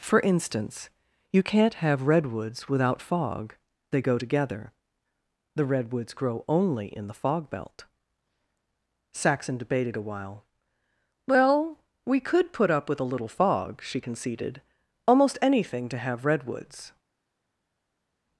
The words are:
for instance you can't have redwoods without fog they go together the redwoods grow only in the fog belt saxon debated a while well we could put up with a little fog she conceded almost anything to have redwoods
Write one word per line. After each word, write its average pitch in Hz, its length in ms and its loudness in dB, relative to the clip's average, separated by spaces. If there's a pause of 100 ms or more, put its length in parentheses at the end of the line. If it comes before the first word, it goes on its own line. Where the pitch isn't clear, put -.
for - 200 2
instance - 680 -2 (420)
you 190 120 4
can't 214 320 2
have 143 320 0
redwoods 120 600 0
without 131 360 2
fog 123 500 -4 (380)
they 139 100 2
go 123 160 2
together 117 560 -4 (800)
the 156 80 0
redwoods 123 520 -2
grow 120 340 -4
only 151 380 0
in - 180 -10
the 101 80 -10
fog 147 380 -4
belt - 340 -10 (1300)
saxon 139 480 -2
debated 123 360 -2
a 110 60 -4
while 101 420 -10 (840)
well 285 500 4 (260)
we 262 160 0
could 349 320 2
put 185 200 4
up 147 180 2
with 143 100 0
a 127 120 -2
little 120 160 -4
fog 110 560 0
she - 180 -6
conceded 120 600 -8 (460)
almost 269 340 6
anything 190 480 0
to 131 80 -6
have 120 280 -6
redwoods 139 680 -4 (1500)